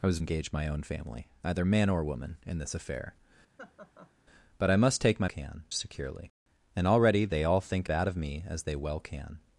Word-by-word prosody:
I - - +3
was 90 -3 +2
engage 80 -1 -3
my 75 0 -3
own 75 0 -4
family, - - -9 0.2
either 90 0 0
man 105 +1 +5
or 90 -4 +2
woman, 75 +3 -7
in 85 -3 -6
this 75 - -6
affair; - - -8 1.4
but 95 - +3
I 95 - +7
must 130 +4 +5
take 110 -3 +4
my 95 -4 +1
can 80 -3 -7
securely: 65 -1 -6 0.5
and 90 - +1
already 110 -1 +7
they 80 -6 0
all 95 +3 +4
think 95 0 -3
bad 85 +4 +1
of 95 - -3
me 75 -2 -5
as 80 -3 -5
they 75 -2 -4
well 75 +2 -4
can. 75 +1 -12
85 Hz, 200 wpm, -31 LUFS, 75-95 Hz, 1.4 s, I